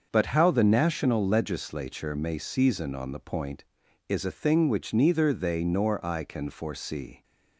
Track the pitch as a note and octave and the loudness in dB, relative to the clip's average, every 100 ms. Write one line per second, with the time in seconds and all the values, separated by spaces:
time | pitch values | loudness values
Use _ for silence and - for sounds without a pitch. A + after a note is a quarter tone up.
0 | _ A2+ G2+ D3 F3 B2 G#2+ A2 E3 - | _ 0 2 4 4 6 6 6 2 2
1 | C3+ A#2 G2 G#2+ G#2 F2 - D2+ C2 - | 0 2 2 2 0 -6 -6 -8 -8 -6
2 | D#2 D2 D#2+ D#2 - - C3 G2 D2+ C2+ | -6 -4 -4 -4 -6 0 0 0 -6 -6
3 | C2 C2+ - F2 C#2+ C#2+ _ _ _ _ | -8 -8 -6 -6 -6 -10 _ _ _ _
4 | _ G2 F#2+ - D3+ D#3+ D#3 G2+ - A2 | _ -4 -4 -4 0 2 2 0 0 2
5 | D3+ D#3 D#3 G2 F2 E2+ F2 F#2 G#2+ A2 | 4 4 0 0 0 0 0 2 0 -2
6 | E2+ E2+ D2+ D#2 C#2+ - D#2 D2 - D2 | -4 -4 -6 -8 -8 -6 -8 -8 -8 -8
7 | B1 C2 _ _ _ | -8 -16 _ _ _